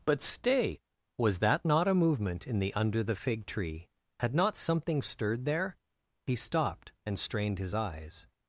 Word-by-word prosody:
But 150 -3 +1
stay!... 250 -1 +4 0.4
was 110 -6 +1
that 105 - +2
not 160 +2 +3
a 195 - +4
movement 135 - 0
in 120 -4 -2
the 100 0 -2
under 110 +1 0
the 115 +2 -2
fig 110 +1 -4
tree? 85 -5 -6 0.3
Had 120 0 -2
not 185 +7 +2
something 165 -3 +2
stirred 120 0 -3
there? 165 +5 -2 0.5
He 130 - -1
stopped, - - 0
and 100 -2 -4
strained 105 -3 0
his 95 +1 -5
eyes. 80 -8 -5
115 Hz, 170 wpm, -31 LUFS, 100-155 Hz, 0.5 s, stay